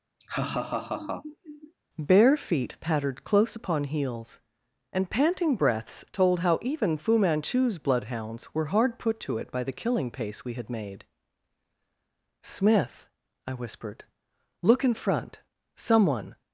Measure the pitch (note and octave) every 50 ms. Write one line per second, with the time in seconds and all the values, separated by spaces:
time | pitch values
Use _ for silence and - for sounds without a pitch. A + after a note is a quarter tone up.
0 | _ _ _ _ _ - - C#3 C3 - - C3 A#2+ - B2 A2 - - A2 F#2+
1 | - - F#2+ F#2 - D4+ - _ _ - - - - - _ _ _ _ _ -
2 | D3 C#3+ F3+ G3 A3+ B3+ D4 D4 - - D#3+ C#3 B2 - - _ - D#3+ D#3+ D3
3 | C#3 C#3 B2+ - _ - - G3+ A3 - - G#3+ - - E3 D3 C#3+ C3+ D3 D3+
4 | C#3 C3 A#2+ A#2 A2+ - - _ _ _ _ _ _ _ _ _ _ _ - F#3+
5 | F#3+ - - G#3+ C#4+ E4 F#4 - F4 D#4+ C4 F3+ D3+ B2+ A2+ A2 - - - -
6 | - _ - - F#3 F#3 F3+ E3+ E3+ F3+ E3 - - B3 D4+ D4+ A3 F3 D#3 D3+
7 | - - A3+ A3 G#3 F3 D#3 D#3 D3 - - B3+ C4 B3 G3 D#3 _ C#3+ B2+ B2
8 | A2 A2 B2 A2+ A2 A2 A2+ A#2 - - _ D#3 D#3 C#3+ F3 G#3+ A#3+ B3+ A3+ -
9 | - A3+ A3 - - - A#2+ A2 G#2+ - - B2+ B2+ C3 B2 - - A3+ B3+ G3+
10 | C3+ A#2+ A2+ B2+ A#2 G#2 G#2+ - - B2 A#2 B2+ A2+ G#2+ A#2+ A2+ G#2+ G2+ G2 G#2
11 | - _ _ _ _ _ _ _ _ _ _ _ _ _ _ _ _ _ _ _
12 | _ _ _ _ _ _ _ _ - - - - F#3+ G#3 A3+ G3 B2+ - - -
13 | - _ _ _ _ _ _ _ _ C3 C3 A#2 B2 A2 - _ - G#2+ G2+ -
14 | - _ _ _ _ _ _ _ _ _ _ _ - F#3 B3 B3+ - B3+ A3+ -
15 | - G3+ E3+ B2 - - - - _ _ _ _ _ _ _ - - - A3+ A3
16 | G3+ E3 B2+ A2 F2+ G2 G#2+ _ _ _